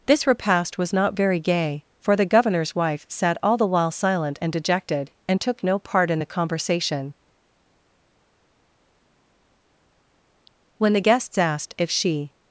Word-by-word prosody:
This 285 +1 +4
repast 190 - +1
was 180 0 -3
not 195 +1 +1
very 195 -3 +1
gay, 160 -3 -1
for 205 -1 +2
the 205 0 +2
Governor's 185 -6 +3
wife 160 -4 -2
sat 170 -2 -1
all 220 +4 +3
the 225 -3 +2
while 170 -3 +1
silent 165 -6 -2
and 165 -1 -3
dejected, 165 -4 -2 0.2
and 190 0 +1
took 245 -3 -3
no 190 +1 +1
part 185 -3 +1
in 160 -1 0
the 155 - -4
conversation. 165 -4 -2 3.6
When 215 -2 +3
the 205 - +3
guests 220 +2 +2
asked 155 -5 0
if 175 -1 -2
she 145 -6 -1
175 Hz, 145 wpm, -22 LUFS, 160-200 Hz, 3.6 s, This